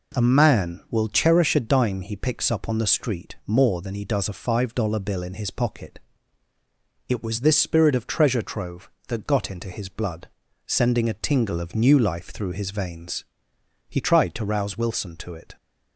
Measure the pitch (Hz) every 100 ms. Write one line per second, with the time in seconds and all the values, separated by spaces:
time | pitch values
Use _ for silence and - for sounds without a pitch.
0 | _ 123 120 135 151 117 87 85 _ 113
1 | 110 - 165 170 160 147 113 135 113 95
2 | 95 104 131 117 - 110 - 110 107 -
3 | 123 87 - - - 113 131 87 95 101
4 | 101 101 98 - - 117 123 - 110 107
5 | 98 95 90 90 104 - 120 - - -
6 | _ _ _ _ _ _ _ _ _ _
7 | _ 120 110 110 139 151 - 160 156 127
8 | - - 147 120 - 110 90 87 - _
9 | - 117 - 139 - 90 95 - 98 -
10 | 104 82 - _ _ _ - - 123 120
11 | 113 107 - 139 104 85 85 110 120 147
12 | 104 82 - - 98 85 95 101 92 82
13 | 85 - _ _ _ _ _ _ _ 143
14 | - 170 95 - 104 104 101 107 117 -
15 | 92 80 - 80 - - _ _ _